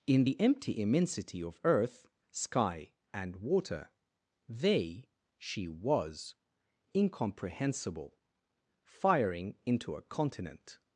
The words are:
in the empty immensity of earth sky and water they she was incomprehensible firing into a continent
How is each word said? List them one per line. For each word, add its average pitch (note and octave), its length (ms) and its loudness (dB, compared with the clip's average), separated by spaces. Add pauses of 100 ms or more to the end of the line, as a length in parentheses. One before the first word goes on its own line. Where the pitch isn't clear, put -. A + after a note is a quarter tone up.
in C3+ 180 6
the C3+ 180 2
empty A#3 400 2
immensity G#2+ 600 0
of E2+ 220 -8
earth B2 420 2 (240)
sky F2 600 -2 (220)
and F#2 240 -6
water G2+ 540 -2 (560)
they A#2 600 -2 (300)
she - 300 -6
was E2 680 -2 (600)
incomprehensible A2 1200 -2 (680)
firing G#2 720 2 (100)
into A#2+ 300 0
a D2 60 -10
continent - 760 -6 (160)